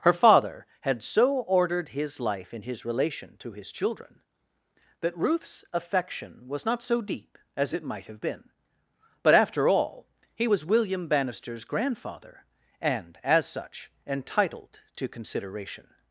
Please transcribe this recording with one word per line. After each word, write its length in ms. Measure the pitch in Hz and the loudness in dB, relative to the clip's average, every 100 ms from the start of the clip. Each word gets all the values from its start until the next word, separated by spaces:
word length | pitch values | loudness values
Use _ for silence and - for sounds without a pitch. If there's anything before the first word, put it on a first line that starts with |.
Her 120 | 175 | 2
father 520 | 170 233 175 104 76 - _ | 6 8 8 4 -10 -18 _
had 220 | 135 123 | -2 -2
so 380 | - 208 254 277 | 0 4 4 2
ordered 480 | 220 185 180 175 165 | 2 2 2 -2 -4
his 300 | 131 147 - | -6 -6 -2
life 340 | 117 101 92 | -2 -2 -8
in 100 | 113 | -10
his 220 | 110 120 | -8 -6
relation 520 | 117 117 156 - - - | -4 0 0 -2 -12 -12
to 140 | 120 | -12
his 200 | 104 98 | -8 -10
children 500 | - 208 220 - - _ _ _ _ _ _ _ _ | -4 -4 -4 -14 -20 _ _ _ _ _ _ _ _
that 160 | 170 175 | -4 0
Ruth's 460 | 220 330 - - - | 0 0 -2 -6 -4
affection 720 | 170 - 190 180 - - - 127 | -6 0 -2 -2 -10 -10 -14 -8
was 180 | 143 | -4
not 160 | 220 240 | -2 -2
so 200 | - 240 | 0 0
deep 360 | 202 131 _ - _ | -2 -8 _ -20 _
as 180 | - 139 | -2 0
it 100 | 190 | 0
might 240 | 139 104 - | -4 -8 -10
have 140 | 107 | -6
been; 280 | 165 113 _ _ _ _ _ _ _ _ | -6 -6 _ _ _ _ _ _ _ _
but, 120 | 156 | 6
after 340 | 170 214 151 139 | 6 6 2 2
all, 380 | 190 101 - _ _ _ | 2 0 -6 _ _ _
he 140 | _ 233 | _ 2
was 180 | 196 156 | 2 4
William 420 | 226 202 185 160 | 2 2 -4 0
Bannister's 560 | 143 131 113 - 117 | 2 2 -4 -8 -10
grandfather, 840 | - 156 269 240 110 80 - - _ _ _ _ | -4 -2 -2 -4 -8 -10 -16 -20 _ _ _ _
and, 380 | 160 120 85 85 | -2 -2 -6 -8
as 240 | 131 160 - | 2 4 4
such, 420 | - - - - _ - | -4 -8 -14 -16 _ -6
entitled 760 | 139 131 - 190 90 - - _ - | -6 -2 0 0 -2 -14 -20 _ -8
to 120 | 131 | -6
consideration. 760 | - 113 120 98 104 98 - - _ _ | -4 -4 -4 -4 -8 -8 -12 -16 _ _